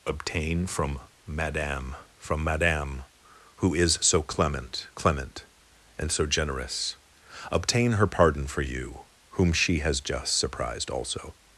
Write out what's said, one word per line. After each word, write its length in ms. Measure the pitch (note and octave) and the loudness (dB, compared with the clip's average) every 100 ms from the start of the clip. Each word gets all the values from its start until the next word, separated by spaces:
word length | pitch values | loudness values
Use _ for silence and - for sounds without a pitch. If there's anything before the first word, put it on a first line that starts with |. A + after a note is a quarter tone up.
| - | -6
Obtain 580 | C#2+ - F2 D#2+ E2+ | -6 -4 -2 0 0
from 380 | F#2 - C#2+ C#2 - _ - | 0 -2 -2 -2 -10 _ -8
Madame 680 | D#2 D#2 D2+ D2 C#2 B1+ C2 - _ | -4 -2 -2 -4 -4 -6 -10 -16 _
from 280 | - D#2 | -4 -2
Madame, 580 | D#2+ D#2 E2+ D#2 C#2+ C2 C2 _ - - - - | 0 2 2 2 -2 -8 -12 _ -20 -20 -20 0
who 180 | F#2+ | 2
is 240 | D2+ F2 - | 4 4 4
so 220 | - F2 | 4 2
clement 640 | D#2 - D#2 C#2 B1 - - | 0 0 0 0 -6 -10 -10
clement 500 | - F#2 C#2+ C2+ - - _ _ - - - | 0 2 2 -4 -12 -18 _ _ -20 -16 -6
and 140 | D#2 | -2
so 120 | - | 0
generous, 720 | D2+ D#2+ D2 C2 B1+ - - - _ _ - - - | 2 2 0 -4 -6 -6 -6 -8 _ _ -20 -14 -4
obtain 420 | - - A#2+ A#2+ | -2 2 2 4
her 140 | G#2+ G2+ | 4 2
pardon 400 | - E2+ C#2+ C#2 | 6 6 6 -4
for 140 | - | -4
you 400 | C2 B1+ C2 - - _ _ | -4 -4 -8 -12 -18 _ _
whom 200 | - F2+ | 2 4
she 280 | D#2 - E2 | 4 2 2
has 200 | D#2 C#2 | 2 -2
just 400 | - C2 - - | -2 -4 -2 -2
surprised 500 | B1 - A#1+ A#1 - | -2 -2 -4 -4 -4
also. 460 | B1+ A1+ - - - - | -4 -4 -8 -10 -18 -20